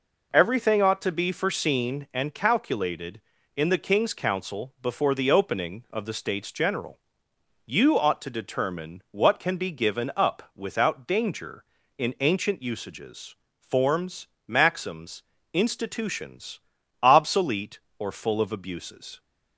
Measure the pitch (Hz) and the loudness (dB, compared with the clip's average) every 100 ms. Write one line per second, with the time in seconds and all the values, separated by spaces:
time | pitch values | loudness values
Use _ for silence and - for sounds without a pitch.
0 | _ _ _ 143 190 254 220 214 196 190 | _ _ _ 4 4 2 2 4 4 2
1 | 190 160 175 180 190 - 160 131 120 139 | -2 -2 -4 -2 -4 -2 0 0 0 -4
2 | 139 127 147 - 208 233 - 113 92 80 | -6 -4 -4 0 0 0 -2 -4 -2 -4
3 | 85 107 _ _ _ - 160 180 - 202 | -10 -12 _ _ _ -2 0 0 0 0
4 | 226 - 117 95 - 101 131 _ 123 - | 0 -2 -2 -2 -4 -8 -10 _ -6 0
5 | 143 135 131 175 - 104 85 101 - 110 | 0 2 4 4 2 -4 -4 -10 -10 -8
6 | 104 110 - 101 - - 165 175 80 - | -6 -6 -4 -6 -8 -4 -2 -2 -10 -18
7 | _ _ _ _ _ _ - 147 277 302 | _ _ _ _ _ _ -4 2 4 4
8 | 147 - 139 113 101 - 101 87 80 87 | 2 0 -4 -8 -6 -4 -4 -4 -10 -14
9 | _ 101 127 - 180 185 185 135 107 104 | _ 2 4 4 -4 -4 -6 0 0 0
10 | 127 - 143 - - - 95 113 131 131 | -4 0 0 0 -20 -10 -6 0 0 0
11 | 123 202 233 - 76 - _ _ _ - | -4 -2 -2 -6 -12 -16 _ _ _ -6
12 | 123 - 139 185 - 196 123 113 101 78 | -6 0 0 2 -2 -4 -6 -6 -8 -14
13 | 67 58 - - _ _ _ 131 131 160 | -16 -16 -18 -20 _ _ _ 2 4 2
14 | 180 - - _ - 120 160 - 98 80 | -2 -10 -18 _ -2 4 4 4 -10 -10
15 | 82 - _ _ _ 165 226 - 226 - | -14 -18 _ _ _ 0 0 -2 -6 -4
16 | 220 - 71 64 - - _ _ _ _ | -6 -6 -10 -14 -18 -18 _ _ _ _
17 | 123 151 156 196 170 104 107 - _ _ | 8 8 6 -2 0 -2 -6 -16 _ _
18 | 101 - 117 107 101 107 92 85 - - | -8 -4 -2 0 0 -2 -6 -8 -10 -16
19 | - - _ _ _ | -18 -20 _ _ _